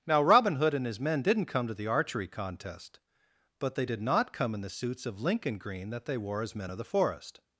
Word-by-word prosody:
Now 155 -2 +6
Robin 210 +3 +8
Hood 155 +2 +3
and 135 -3 -1
his 115 -4 -5
men 150 +1 0
didn't 210 - +3
come 125 -5 -1
to 110 - -5
the 105 0 -7
archery 100 -3 0
contest. 95 -1 -10 0.6
But 135 -2 -3
they 130 - 0
did 120 -4 -3
not 175 - +2
come 120 -6 -2
in 100 - -6
the 100 - -8
suits 125 +6 -6
of 110 -4 -7
Lincoln 175 - -1
green 95 +1 -9
that 120 +1 -8
they 140 -3 -3
wore 105 -1 -4
as 115 - -7
men 95 -3 -7
of 90 - -9
the - - -6
forest. - - -1
120 Hz, 245 wpm, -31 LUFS, 105-145 Hz, 0.6 s, Robin